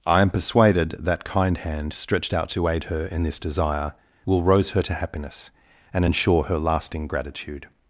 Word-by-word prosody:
I 90 +3 +5
am 100 - +5
persuaded 95 -5 +4
that - - -2
kind 95 -2 0
hand 75 -3 -6
stretched - - -1
out - - -1
to 85 -1 0
aid 80 -2 -2
her 80 -1 -5
in 85 +1 -4
this 80 - +2
desire, 75 -1 -2 0.3
will 95 -2 +2
rose 95 +1 +4
her - - +2
to - - -4
happiness, 75 -4 -6 0.4
and 90 -1 +1
ensure 85 - +3
her - - -2
lasting 80 0 -1
gratitude." 75 0 -7
80 Hz, 180 wpm, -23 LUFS, 75-90 Hz, 0.4 s, I